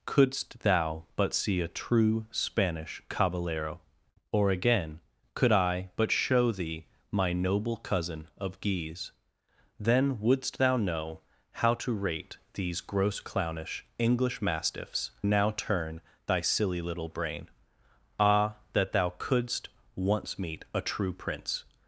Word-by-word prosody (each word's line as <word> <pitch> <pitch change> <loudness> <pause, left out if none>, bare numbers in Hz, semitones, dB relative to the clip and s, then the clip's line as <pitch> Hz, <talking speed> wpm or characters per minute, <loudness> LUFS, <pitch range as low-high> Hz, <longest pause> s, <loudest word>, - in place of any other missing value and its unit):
couldst 135 -3 +3
thou 80 -5 +2
but - - +1
see 95 -3 +2
a 85 - -1
true 110 +4 +2
Spanish 90 -9 -1
caballero, 85 -2 -1 0.5
or 105 -2 +4
again, 90 -5 +2 0.4
could 120 - +4
I 90 -2 +2
but 110 -1 +2
show 125 -2 +4
thee 80 -5 -5 0.2
my 95 -3 +2
noble 100 +6 0
cousin 85 -7 -3
of 95 -1 -6
Guise, 85 -4 -3 0.7
then 125 +3 +3
wouldst 130 +5 +2
thou 130 -1 +5
know 80 -7 -2 0.3
how 115 +1 +3
to 120 +1 -2
rate 95 -7 -3 0.2
these 90 -2 -3
gross 100 0 0
clownish 80 -4 -4
English 120 +2 +2
mastiffs - - -1
now 105 +1 +4
turn 85 -7 -2 0.3
thy - - +2
silly 90 -5 +2
little 85 -1 -5
brain. - - -5 0.7
Ah, 105 +1 +5 0.2
that 95 0 +2
thou 90 -4 +2
couldst 125 +1 -1 0.3
once 100 +3 0
meet 80 -5 -6
a - - 0
true 95 -3 -2
prince!" 95 - -4
95 Hz, 130 wpm, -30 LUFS, 85-110 Hz, 0.7 s, thou